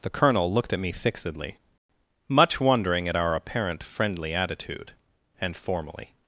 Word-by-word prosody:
The - - -5
Colonel 85 +1 +3
looked 120 +4 0
at - - 0
me 90 -2 -3
fixedly, - - -5 0.7
much 150 +5 +6
wondering 100 -10 +3
at 85 - -1
our 85 -1 +1
apparent 80 - -4
friendly 85 -7 -3
attitude, 95 +1 -4 0.5
and 90 -3 -3
formally. 85 -5 -7
90 Hz, 145 wpm, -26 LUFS, 85-110 Hz, 0.7 s, much